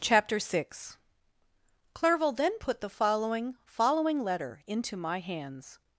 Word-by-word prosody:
Chapter 215 -1 +5
six - - -4 0.9
Clerval 330 -3 +3
then 330 - +1
put 255 - -3
the 205 - -6
following 220 +4 0
following 295 +4 +2
letter 145 - -4
into 215 0 -4
my 175 +1 -3
hands. 140 -8 -10
220 Hz, 120 wpm, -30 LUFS, 185-265 Hz, 0.9 s, Chapter